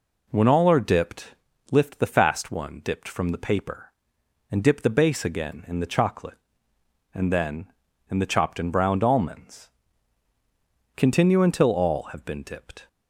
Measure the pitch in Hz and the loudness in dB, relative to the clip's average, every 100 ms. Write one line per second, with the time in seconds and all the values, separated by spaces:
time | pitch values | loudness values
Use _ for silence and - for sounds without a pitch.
0 | _ _ _ 107 113 147 175 156 101 90 | _ _ _ 2 4 4 4 2 2 0
1 | 85 - - _ _ _ _ 131 139 - | 0 -10 -20 _ _ _ _ 0 0 -4
2 | 123 - 82 - - 90 71 73 - - | -2 2 2 0 -8 -8 -10 -10 -8 -8
3 | - - 90 85 - 101 - - - _ | -10 -4 -4 -4 -2 -4 -4 -14 -18 _
4 | _ _ _ _ _ 101 120 143 - 110 | _ _ _ _ _ 0 2 2 0 2
5 | 160 143 87 80 76 73 - 87 85 - | 0 0 -6 -6 -8 -10 -8 -6 -4 -2
6 | 110 - - _ _ _ _ _ _ _ | -2 -4 -18 _ _ _ _ _ _ _
7 | _ 98 92 90 78 78 - _ _ _ | _ -4 0 0 -2 -8 -14 _ _ _
8 | _ 95 95 - 82 - 85 92 95 98 | _ -4 0 0 0 -2 -2 0 0 2
9 | 117 131 80 - - - - _ _ _ | 2 0 -2 -8 -20 -20 -20 _ _ _
10 | _ _ _ _ _ _ _ _ _ - | _ _ _ _ _ _ _ _ _ 0
11 | 135 147 180 185 185 - 139 90 87 80 | 2 4 4 4 2 4 2 4 0 -2
12 | - 78 - 73 67 - - - - _ | -6 -14 -10 -10 -10 -16 -16 -20 -20 _